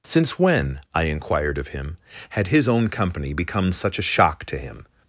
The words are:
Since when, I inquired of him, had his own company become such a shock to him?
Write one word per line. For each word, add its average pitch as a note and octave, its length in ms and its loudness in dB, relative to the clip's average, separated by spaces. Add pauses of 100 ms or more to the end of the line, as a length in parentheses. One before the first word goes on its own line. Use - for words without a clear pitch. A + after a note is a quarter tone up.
Since - 360 2
when, F2+ 400 2 (160)
I E2 80 2
inquired D2+ 560 -2
of C2+ 100 -8
him, C#2+ 280 -8 (320)
had G2+ 180 -2
his C3+ 200 4
own A#2 220 2
company D#2+ 440 -4
become F2+ 420 0
such - 240 0
a - 100 -2
shock - 380 2
to - 120 -6
him? A1 280 -12 (220)